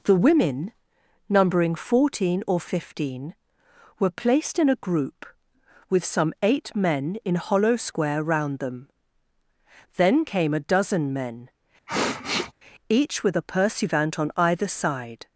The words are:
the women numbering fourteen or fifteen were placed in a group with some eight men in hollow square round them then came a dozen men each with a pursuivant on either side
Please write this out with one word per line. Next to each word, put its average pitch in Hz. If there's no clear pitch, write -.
the 196
women 180
numbering 180
fourteen 202
or 180
fifteen 143
were 190
placed 254
in 320
a 269
group 160
with 185
some 160
eight 233
men 175
in 175
hollow 202
square 156
round 151
them 127
then 226
came 160
a 147
dozen 180
men 120
each 269
with 180
a 165
pursuivant 170
on 156
either 175
side 127